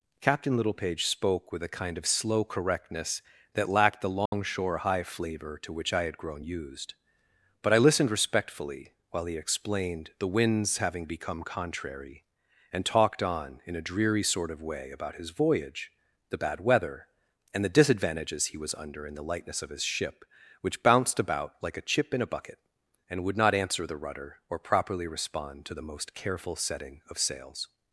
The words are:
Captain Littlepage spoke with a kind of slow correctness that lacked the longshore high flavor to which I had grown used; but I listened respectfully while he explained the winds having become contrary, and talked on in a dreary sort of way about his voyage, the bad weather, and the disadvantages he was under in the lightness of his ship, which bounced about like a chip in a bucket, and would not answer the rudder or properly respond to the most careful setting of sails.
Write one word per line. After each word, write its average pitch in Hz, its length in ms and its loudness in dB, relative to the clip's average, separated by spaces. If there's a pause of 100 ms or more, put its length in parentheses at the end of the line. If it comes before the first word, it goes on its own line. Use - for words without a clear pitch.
(180)
Captain 139 360 2
Littlepage 101 500 0
spoke - 460 0
with 85 120 -4
a 85 60 -6
kind 87 280 -6
of 80 80 -8
slow 110 380 2
correctness 87 760 -2 (320)
that 104 160 0
lacked 104 320 6
the 98 80 -2
longshore 95 720 -2
high 95 240 2
flavor 78 560 -8
to - 140 -12
which 82 200 -2
I 87 100 2
had 80 140 -4
grown 76 260 -8
used; 78 520 -8 (680)
but 107 120 4
I 113 60 10
listened 143 320 8
respectfully 73 840 -2 (160)
while 85 140 -2
he 85 100 -4
explained 87 840 -2
the 98 80 0
winds 110 500 4
having 87 280 -2
become 82 380 -6
contrary, 69 800 -8 (480)
and 92 140 -4
talked - 360 4
on 78 440 -4
in 85 100 -8
a 82 60 -4
dreary 104 420 0
sort 85 280 -2
of 78 120 -10
way 69 280 -6
about 73 260 -8
his 85 140 -10
voyage, 104 600 0 (380)
the - 80 -4
bad 76 240 -4
weather, 90 480 2 (440)
and 101 120 0
the 92 120 4
disadvantages 82 680 4
he - 100 -8
was 78 180 -6
under 73 300 -10
in 73 100 -10
the 73 80 -10
lightness 85 380 -6
of 73 80 -8
his 73 140 -6
ship, - 400 -4 (380)
which - 220 -4
bounced 123 360 6
about 76 420 -2
like 85 160 -6
a 80 60 -10
chip - 300 -2
in 127 80 0
a 120 60 0
bucket, - 320 -8 (500)
and 90 160 -4
would 98 120 0
not 107 180 6
answer 95 300 0
the 78 120 -6
rudder 71 420 -10 (100)
or 85 100 -6
properly 92 500 0
respond 73 560 -8
to - 80 -10
the 76 80 -8
most 76 320 -10
careful 90 420 -4
setting 73 540 -6
of - 100 -10
sails. - 480 -6 (260)